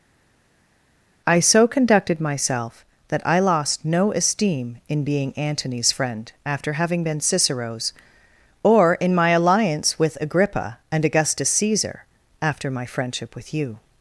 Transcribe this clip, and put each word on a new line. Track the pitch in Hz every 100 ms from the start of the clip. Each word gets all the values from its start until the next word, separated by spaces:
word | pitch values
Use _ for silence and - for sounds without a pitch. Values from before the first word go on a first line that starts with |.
| _ _ _ _ _ _ _ _ _ _ _ _ -
I | 175
so | - 220 233
conducted | - 240 208 - 165
myself | 156 139 - 127 117 - _ _ _
that | 151
I | - 175
lost | 190 165 143 - 156
no | 170 208
esteem | 175 - - 208 143 120 117 _
in | 151
being | 139 143 135 -
Antony's | 147 147 135 123 117
friend | - 127 110 117 _
after | 143 143 -
having | 147 170 175
been | 160 156
Cicero's, | - 185 - 131 117 113 - - _ _ _ _ _ _
or | 202 220 170 175
in | 180
my | 180 170
alliance | 170 175 196 196 151 - -
with | 160 -
Agrippa | 151 170 202 131 101 113 _
and | 160
Augustus | 151 160 151 - 139
Caesar | - 214 208 92 - _ _ _ _
after | 156 139 143
my | 127 123
friendship | - 123 - 117 -
with | -
you. | 156 139 107 _ _